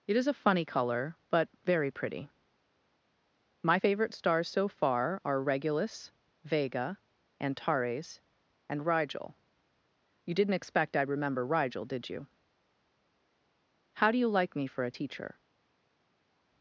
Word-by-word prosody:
It 205 +3 +3
is 255 +3 +2
a 290 - +4
funny 195 -8 +3
color, 125 +4 -1
but 165 -1 +4 0.2
very 165 -6 +2
pretty. - - -6 1.3
''My 165 +1 +5
favorite 210 +4 +3
stars 165 -2 +2
so 195 +1 +1
far 130 +1 0
are 135 -1 +1
Regulus, 150 +8 -1 0.3
Vega, 140 +1 -1 0.4
Antares 135 0 -2 0.5
and 145 +2 -4
Rigel. 160 -4 0 0.9
You 175 - -4
didn't 200 -1 +4
expect 155 -3 0
I'd 140 -1 +3
remember 140 -3 -1
Rigel, 150 -4 0
did 130 -2 -6
you? - - -9 1.7
"How 215 +1 +5
do 250 - +2
you 240 - +4
like 185 -6 +2
me 140 -2 -2
for 130 0 -4
a 125 - -3
teacher? 140 +1 -9
155 Hz, 125 wpm, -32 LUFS, 135-185 Hz, 1.7 s, My